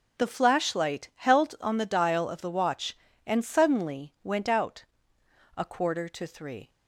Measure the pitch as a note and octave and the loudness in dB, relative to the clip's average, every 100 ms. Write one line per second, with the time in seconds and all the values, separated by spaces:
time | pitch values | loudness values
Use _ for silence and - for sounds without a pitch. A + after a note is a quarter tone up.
0 | _ - A#3 - B3 C4+ - G3 D#3 C#3+ | _ -4 -4 2 4 4 0 -2 -2 -4
1 | - _ C4 C4+ D4+ - G#3+ A3 G#3+ F#3+ | -10 _ 4 4 4 -2 -4 -2 0 2
2 | E3+ E3 E3+ E3+ F3+ F3 F3+ - - - | 2 2 -2 -6 -6 0 0 -2 -8 -10
3 | _ _ - A3+ A3+ - D#4+ B3 E3 C#3 | _ _ -2 -2 0 2 4 4 0 -6
4 | D3 _ F#3+ G#3 G#3 A3+ D#3+ - - _ | -12 _ -4 -2 2 0 0 -8 -20 _
5 | _ _ _ _ _ - - - F3 E3 | _ _ _ _ _ -10 -10 -2 -2 -2
6 | E3+ - E3+ - D3 A#2 - _ | -6 -8 -12 -10 -12 -12 -14 _